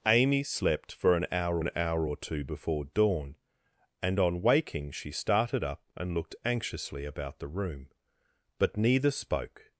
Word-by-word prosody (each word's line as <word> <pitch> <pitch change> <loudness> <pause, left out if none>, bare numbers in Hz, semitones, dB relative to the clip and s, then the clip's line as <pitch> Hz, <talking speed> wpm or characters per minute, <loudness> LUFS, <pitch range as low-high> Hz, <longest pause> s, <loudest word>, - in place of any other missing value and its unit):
Amy 130 +6 +6
slept 140 - 0
for 90 - +4
an 85 +1 0
hour 85 -2 0
an 85 +1 -1
hour 80 -1 +1
or 75 -1 -2
two 75 -3 -5
before 75 +2 -3
dawn, 75 -3 +1 0.7
and 95 +2 +1
on 90 -1 +2
waking 75 -1 +3
she 75 - -7
started 105 +10 +1
up - - -5
and 90 -1 -4
looked 85 -1 -4
anxiously 115 -12 -2
about 75 - -7
the - - -7
room. 80 -5 -5 0.7
But - - +2
neither 130 +6 +4
spoke. 425 - -5
90 Hz, 160 wpm, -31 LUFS, 75-110 Hz, 0.7 s, Amy